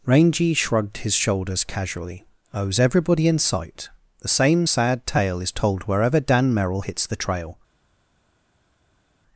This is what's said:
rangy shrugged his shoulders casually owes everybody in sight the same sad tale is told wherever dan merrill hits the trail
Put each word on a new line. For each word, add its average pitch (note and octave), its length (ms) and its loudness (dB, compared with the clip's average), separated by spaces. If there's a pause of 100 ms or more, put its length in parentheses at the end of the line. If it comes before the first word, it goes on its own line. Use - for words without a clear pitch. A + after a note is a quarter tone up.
rangy D#3+ 520 4
shrugged G#2+ 420 -2
his G#2+ 160 -4
shoulders F#2+ 500 -2
casually F2+ 640 -8 (300)
owes G2 240 -2
everybody D#3+ 480 2
in D#3+ 100 2
sight - 520 -4 (320)
the - 60 -8
same E3 380 2
sad B2 420 0
tale F#2 360 0
is F2+ 100 -6
told G2 320 -2
wherever A2+ 380 2
dan B2+ 320 2
merrill F#2+ 280 0
hits - 280 -6
the G#2 80 -6
trail E2+ 420 -6 (1800)